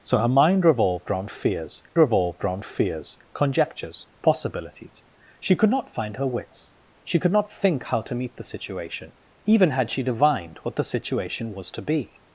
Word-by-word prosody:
So - - +3
her 115 - +2
mind 160 +9 +5
revolved 95 - +3
round 95 +2 -2
fears 80 -2 -3
revolved 95 - +4
round 95 +3 -2
fears, 80 -2 -3 0.2
conjectures, 140 -2 -1 0.2
possibilities; - - -1 0.4
she 185 - +3
could 215 - +4
not 265 0 -1
find 105 -1 -4
her 135 - -1
wits. 125 -2 -5 0.3
She 170 - +2
could 180 +2 +1
not 210 0 +2
think 175 -10 +1
how 110 - -1
to 125 - -7
meet 125 0 -5
the - - -9
situation, - - -7 0.3
even 210 -5 +6
had 130 -4 0
she 135 - -1
divined 125 - +1
what - - -6
the - - +1
situation 115 -2 -3
was 95 -2 -6
to - - -7
be. 150 -4 -3
130 Hz, 175 wpm, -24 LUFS, 105-165 Hz, 0.4 s, even